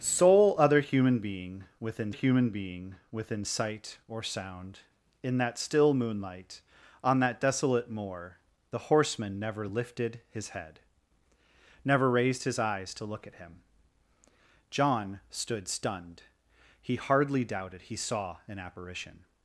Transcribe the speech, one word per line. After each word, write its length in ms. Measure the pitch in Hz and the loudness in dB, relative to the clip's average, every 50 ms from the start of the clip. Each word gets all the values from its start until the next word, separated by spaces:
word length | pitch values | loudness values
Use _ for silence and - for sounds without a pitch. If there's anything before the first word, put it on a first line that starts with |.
| - | -2
Sole 520 | - - - 180 180 190 202 208 202 - | -2 2 6 8 8 10 10 8 6 6
other 220 | - 151 139 147 147 | 6 6 6 6 4
human 400 | 139 - - 135 131 131 127 117 | 2 2 2 4 4 4 4 2
being 460 | 101 104 98 92 90 90 92 95 98 - _ _ | 0 -4 -6 -6 -8 -10 -12 -14 -16 -18 _ _
within 320 | 113 113 107 - 110 104 | -8 -8 -6 -4 -6 -6
human 400 | 98 - - 131 127 127 123 117 | -4 0 2 4 4 4 4 2
being 460 | 101 104 98 92 90 90 92 95 98 - _ _ | 0 -4 -8 -8 -10 -10 -12 -14 -16 -18 _ _
within 320 | - 110 110 - 113 104 | -10 -10 -6 -6 -6 -6
sight 540 | 101 - - - 113 110 110 107 - - - - _ | -6 -6 -4 -4 -4 -4 -6 -10 -14 -18 -18 -18 _
or 160 | - 113 113 | -12 -12 -10
sound 580 | 110 - - 110 92 95 92 90 92 95 95 - - _ _ _ _ _ _ _ | -8 -6 -8 -8 -8 -10 -12 -14 -14 -16 -16 -20 -20 _ _ _ _ _ _ _
in 160 | - 127 127 127 | -4 -2 0 2
that 180 | 123 120 - | 0 0 -2
still 380 | - - - - 151 147 151 143 | -6 -6 2 4 6 6 6 6
moonlight, 680 | 131 120 113 107 101 98 92 90 92 92 _ - - _ _ _ - - - - _ | 4 2 0 -4 -6 -8 -12 -12 -14 -16 _ -20 -20 _ _ _ -20 -20 -20 -20 _
on 180 | - 127 131 131 | 2 4 4 6
that 200 | 127 123 117 - | 4 2 2 2
desolate 500 | - 135 135 - - 135 127 120 120 - | 0 0 2 2 0 2 2 0 0 -2
moor, 460 | 110 107 104 98 92 87 87 90 90 _ _ _ _ _ _ _ | -8 -8 -8 -8 -8 -10 -12 -14 -16 _ _ _ _ _ _ _
the 220 | - 117 - - | -10 -10 2 4
horseman 460 | 151 151 143 - - - 110 101 98 98 | 4 4 6 2 -2 -6 -6 -6 -6 -4
never 280 | 107 110 101 107 107 | -4 -6 -4 -6 -8
lifted 540 | 98 98 117 120 - - - 120 113 110 117 _ _ | -4 -4 -4 -6 -4 -6 -4 -4 -4 -4 -10 _ _
his 200 | _ 110 101 - | _ -10 -10 -8
head, 320 | - 98 82 78 78 - _ _ _ _ _ _ _ _ _ _ _ _ _ _ _ _ _ _ - _ _ | -10 -12 -12 -12 -18 -20 _ _ _ _ _ _ _ _ _ _ _ _ _ _ _ _ _ _ -20 _ _
never 260 | 135 139 135 131 131 | 2 2 4 4 4
raised 320 | 123 123 123 131 131 - - | 4 4 2 2 0 0 -4
his 160 | 139 - - | -4 -2 0
eyes 340 | 113 110 104 95 95 - - | -2 -2 -2 -4 -8 -12 -12
to 100 | - 113 | -12 -10
look 220 | 104 104 107 - | -10 -10 -10 -12
at 100 | 104 - | -18 -18
him. 240 | - 87 85 82 85 _ _ _ _ _ _ _ _ _ _ _ _ _ _ _ _ _ _ _ _ _ _ | -18 -18 -18 -20 -20 _ _ _ _ _ _ _ _ _ _ _ _ _ _ _ _ _ _ _ _ _ _
John 500 | - - 143 143 131 110 104 98 98 95 _ _ | 0 0 2 2 2 0 -4 -8 -12 -14 _ _
stood 400 | - - - - 120 104 90 - | -12 -12 -6 -6 -6 -6 -6 -8
stunned. 540 | - - - 120 101 90 87 87 85 - - _ _ _ _ _ _ _ _ _ _ _ | -8 -6 -4 -6 -6 -6 -10 -16 -20 -20 -20 _ _ _ _ _ _ _ _ _ _ _
He 160 | _ - 123 | _ -6 -6
hardly 480 | 117 - - 135 139 147 139 139 131 120 | -6 2 4 4 4 4 2 0 -2 -2
doubted 380 | 104 104 95 95 92 92 90 - | -2 -4 -8 -8 -10 -14 -18 -14
he 120 | - 113 | -12 -10
saw 440 | 104 - - 120 107 98 90 82 - _ - | -8 -4 -4 -2 -2 -4 -6 -8 -12 _ -12
an 100 | 104 98 | -12 -10
apparition. 600 | 90 90 - 90 90 90 90 - - 87 82 80 90 _ _ _ | -12 -12 -12 -12 -14 -12 -12 -12 -12 -14 -18 -20 -20 _ _ _